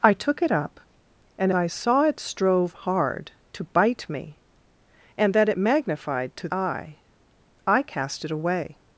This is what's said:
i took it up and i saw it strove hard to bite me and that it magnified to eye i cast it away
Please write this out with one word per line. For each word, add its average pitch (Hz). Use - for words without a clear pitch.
i 214
took -
it 330
up 151
and 190
i 180
saw 247
it 311
strove 185
hard 165
to -
bite 208
me 151
and 202
that 214
it 208
magnified 160
to 165
eye 160
i 220
cast -
it 151
away 165